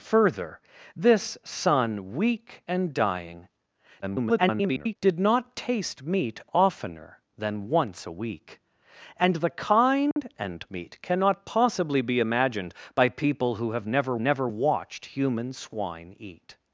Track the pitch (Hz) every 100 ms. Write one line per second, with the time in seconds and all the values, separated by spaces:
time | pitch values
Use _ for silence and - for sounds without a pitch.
0 | - 220 202 104 82 - _ - - -
1 | 214 220 - - - - 180 143 117 104
2 | 95 120 226 233 - - - 180 180 135
3 | 107 90 85 85 92 _ _ _ _ -
4 | 98 98 120 226 180 107 196 135 220 -
5 | 196 170 202 247 240 - - 240 - -
6 | 135 190 123 - - 170 190 - 98 80
7 | 80 - _ - 107 104 101 160 120 -
8 | - 85 113 82 - - _ _ _ -
9 | - - 180 165 165 - - 214 254 277
10 | 285 294 262 - 101 85 - 92 85 -
11 | - 180 196 190 - 220 240 - 160 139
12 | 120 123 113 117 131 110 90 - - -
13 | 127 - 147 139 123 104 117 113 101 131
14 | 131 120 120 139 127 107 143 113 - -
15 | - 139 135 113 123 127 - 110 95 82
16 | 85 101 104 80 - - _